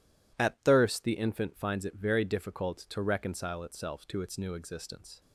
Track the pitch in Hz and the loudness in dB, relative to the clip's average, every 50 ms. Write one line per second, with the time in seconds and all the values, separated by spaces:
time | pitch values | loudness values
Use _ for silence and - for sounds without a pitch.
0 | _ _ _ _ _ _ - - 120 117 - _ _ 143 139 131 120 107 - - | _ _ _ _ _ _ -2 2 2 2 2 _ _ 8 8 8 8 6 2 -2
1 | - 120 107 - 110 110 104 - 110 95 - - - 101 101 98 95 92 - 98 | -2 -2 0 2 0 -2 0 -2 -4 -4 -4 -4 -2 -2 -2 -2 -4 -6 -6 -2
2 | 95 104 110 113 110 95 107 95 - 101 - - 95 90 82 - - _ - 104 | 0 2 2 2 2 2 -2 -2 -2 -8 -6 -4 -4 -4 -4 -6 -12 _ -6 -2
3 | 101 101 101 98 - 98 90 - - 87 87 85 85 - - - - 82 73 - | 0 2 0 0 0 -4 -4 -4 -6 -6 -6 -6 -8 -10 -10 -8 -8 -8 -8 -8
4 | - - - 101 90 - - - 95 95 87 85 82 - 87 80 - - 90 90 | -10 -6 -4 -4 -4 -4 -6 -6 -6 -4 -6 -6 -8 -10 -10 -10 -10 -12 -14 -16
5 | - - - - _ _ | -16 -20 -20 -20 _ _